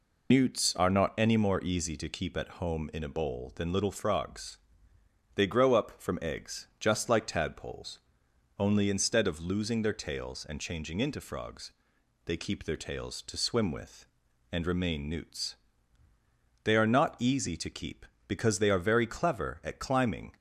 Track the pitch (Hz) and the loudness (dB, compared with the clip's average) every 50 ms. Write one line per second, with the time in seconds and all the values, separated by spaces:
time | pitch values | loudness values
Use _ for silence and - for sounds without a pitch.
0 | _ _ _ _ _ _ 123 135 131 - - - - - - - 90 92 98 101 | _ _ _ _ _ _ 6 6 6 4 0 -2 -2 -2 2 4 4 4 6 4
1 | 95 - - - 110 113 113 110 107 98 95 80 - 90 90 87 80 87 78 71 | 4 4 2 2 4 4 4 4 4 4 2 0 0 0 -2 -2 -2 -4 -6 -6
2 | 82 78 - - 98 82 - 80 - - - - 92 85 80 80 78 73 - 82 | -6 -8 -6 -6 -6 -4 -4 -6 -8 -8 -8 -6 -4 -2 -2 -2 -4 -6 -6 -8
3 | 76 71 67 80 80 69 62 62 64 65 - - 85 85 87 98 101 98 - - | -8 -6 -4 -2 -2 -2 -4 -6 -10 -12 -8 -6 -4 0 0 0 0 0 -2 -2
4 | - 107 98 80 60 - - - - - - _ _ _ _ _ - _ _ _ | -2 0 0 0 -2 -4 -10 -14 -14 -16 -16 _ _ _ _ _ -20 _ _ _
5 | _ _ _ _ _ _ _ - 101 92 104 120 131 131 123 107 - - - - | _ _ _ _ _ _ _ 2 2 4 4 4 6 6 6 4 4 2 -14 -8
6 | - - 90 - 80 80 67 57 - - - - - _ _ _ - 107 110 - | -4 -4 -4 -2 -4 -4 -6 -6 -8 -12 -14 -14 -14 _ _ _ 0 2 2 2
7 | - - 120 110 - - - 90 78 71 67 - - 60 - - - - - - | 2 2 2 2 2 0 -2 -2 -2 -2 -4 -10 -14 -14 -12 -12 -14 -16 -18 -18
8 | _ _ _ _ _ _ _ _ _ _ _ - 101 101 104 104 101 101 98 95 | _ _ _ _ _ _ _ _ _ _ _ 0 2 4 4 4 4 2 2 0
9 | - - - 113 107 98 78 76 85 87 98 104 107 101 120 113 107 107 101 - | 0 2 2 2 2 2 -2 -2 -4 -2 -2 -2 0 0 -2 0 0 -2 -2 -4
10 | - - 71 65 64 64 64 - - - 76 73 - - 90 80 78 78 80 95 | -6 -6 -4 -4 -6 -8 -10 -12 -8 -8 -8 -8 -6 -6 -6 -6 -6 -4 -2 -2
11 | 131 151 - 95 - - - 67 60 57 - - - - _ _ _ _ _ _ | -2 -2 -4 -8 -10 -8 -8 -8 -8 -10 -12 -14 -18 -18 _ _ _ _ _ _
12 | _ _ _ _ _ - 85 82 - - 101 - - - 78 - - - 71 65 | _ _ _ _ _ -6 -4 -4 -2 -6 -6 -4 -4 -6 -6 -6 -6 -8 -6 -6
13 | 62 64 - - - - - 87 - - - 120 110 87 69 55 50 - - - | -6 -8 -10 -12 -12 -10 -6 -4 -4 0 0 0 0 0 -2 -6 -10 -14 -20 -20
14 | - _ _ _ _ _ _ _ _ _ - 87 82 90 87 90 90 87 82 73 | -20 _ _ _ _ _ _ _ _ _ -4 -2 0 0 0 0 0 0 0 -2
15 | 71 73 85 80 - _ - - - - - _ _ _ _ _ _ _ _ _ | -4 -4 -6 -6 -8 _ -8 -6 -6 -6 -8 _ _ _ _ _ _ _ _ _
16 | _ _ _ _ _ _ _ _ _ _ _ _ _ 107 110 110 110 110 117 135 | _ _ _ _ _ _ _ _ _ _ _ _ _ 4 6 6 6 6 6 4
17 | 160 - - - 120 123 139 135 104 95 82 - - 80 - - 90 69 - _ | 4 2 0 0 0 2 2 2 -2 -4 -6 -6 -6 -10 -8 -8 -10 -10 -10 _
18 | - - _ _ _ - 101 - - 113 98 92 107 101 98 90 87 107 110 120 | -20 -20 _ _ _ -6 -4 0 0 0 2 4 4 4 4 4 2 2 2 2
19 | 120 113 - - - 175 143 98 76 64 64 - - 78 - - - - 131 127 | 2 0 -2 -2 -2 -2 0 -2 -6 -8 -8 -8 -10 -10 -8 -8 -4 0 2 2
20 | 127 113 80 57 53 - - _ | 2 2 0 -4 -8 -14 -16 _